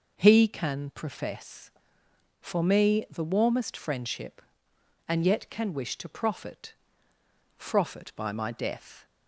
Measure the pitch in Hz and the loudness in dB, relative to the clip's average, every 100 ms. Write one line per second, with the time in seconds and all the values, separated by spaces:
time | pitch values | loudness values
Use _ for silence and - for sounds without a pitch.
0 | _ _ 202 220 226 - 160 139 143 - | _ _ 8 8 6 0 -4 -4 -8 -8
1 | 147 - 117 101 - - - _ _ _ | -10 -6 -6 -6 -14 -20 -20 _ _ _
2 | _ _ _ _ - 175 175 202 208 214 | _ _ _ _ -6 0 2 4 4 2
3 | - - 160 190 233 240 233 - - 131 | -2 -8 -2 2 2 2 -4 -8 -6 -6
4 | 120 - - - _ _ _ _ _ _ | -6 -8 -10 -14 _ _ _ _ _ _
5 | - 165 170 214 - - 220 143 123 - | -4 0 2 2 -2 -6 -4 -4 -6 -8
6 | 160 - 226 - - - - _ _ _ | -12 -4 -4 -4 -12 -14 -20 _ _ _
7 | _ _ _ _ _ _ - 214 170 - | _ _ _ _ _ _ 0 0 0 -6
8 | - - 107 107 110 127 113 - - - | -14 -6 -6 -4 -6 -4 -6 -6 -14 -20
9 | _ _ | _ _